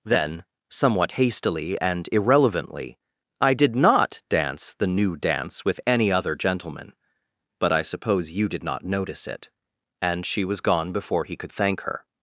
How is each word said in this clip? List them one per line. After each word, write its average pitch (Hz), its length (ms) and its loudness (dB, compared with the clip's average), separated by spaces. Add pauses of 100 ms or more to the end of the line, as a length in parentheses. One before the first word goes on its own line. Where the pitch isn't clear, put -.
Then, 85 400 0 (260)
somewhat 101 440 2
hastily 95 680 0
and 87 300 -2
irrelevantly, 98 840 2 (420)
"I 135 140 4
did 123 220 4
not 190 540 4
dance 76 440 -2
the 98 140 0
new 92 280 2
dance 73 500 -4
with 92 200 0
any 117 260 2
other 90 240 0
gentleman 85 580 -6 (640)
but 87 140 2
I 80 80 2
suppose 87 500 -2
you 101 160 0
did 80 160 -6
not 69 220 -6
notice 92 420 -4
it," - 240 -12 (500)
and 87 240 -2
she 98 200 -2
was 95 160 -2
gone 87 320 0
before 90 320 -2
he 92 120 -8
could - 160 -12
thank 98 300 0
her. - 220 -8 (180)